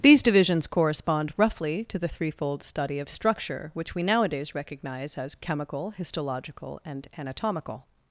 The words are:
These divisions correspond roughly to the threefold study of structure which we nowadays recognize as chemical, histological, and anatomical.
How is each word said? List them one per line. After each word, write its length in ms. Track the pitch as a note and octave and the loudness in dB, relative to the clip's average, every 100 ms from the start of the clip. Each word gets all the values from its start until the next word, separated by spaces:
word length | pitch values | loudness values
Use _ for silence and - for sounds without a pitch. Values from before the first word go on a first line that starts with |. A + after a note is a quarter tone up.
These 200 | C#4 D4 | 10 10
divisions 420 | A#3+ G3 F#3 E3 | 8 6 6 2
correspond 640 | - - D#3 D3+ - D#3 D3+ - | 0 2 2 0 0 0 -2 2
roughly 460 | A3 - D#3 E3 | 0 2 -4 -4
to 160 | A#3 F3+ | -6 -6
the 80 | E3+ | -6
threefold 560 | - D#3+ - C#3+ C#3+ | -4 -4 -2 -4 -4
study 340 | - - C#3 C#3+ | -6 -4 -4 -4
of 100 | C#3+ | -6
structure 640 | - A3 A3 - C3 D3+ | 0 0 0 -4 -8 -8
which 180 | D#3+ E3 | -8 -6
we 80 | F3+ | -2
nowadays 540 | F3+ A3+ G3 C#3 D3 | 2 4 2 0 -4
recognize 600 | D3 C#3+ C#3 C#3+ C3 C#3+ | -8 -8 -10 -10 -8 -8
as 200 | - C3+ | -6 -8
chemical, 560 | - - D3+ D3 C#3 F#3+ | -8 -4 -4 -4 -6 -8
histological, 880 | G#3+ F3 - C#3+ C3 C#3 - C3+ C#3+ | -8 -6 -4 -4 -6 -8 -14 -12 -12
and 240 | D#3+ C#3 C#3 - | -10 -12 -12 -12
anatomical. 640 | C#3 - A3 F3 - A#2+ _ _ _ | -10 -4 -4 -4 -8 -12 _ _ _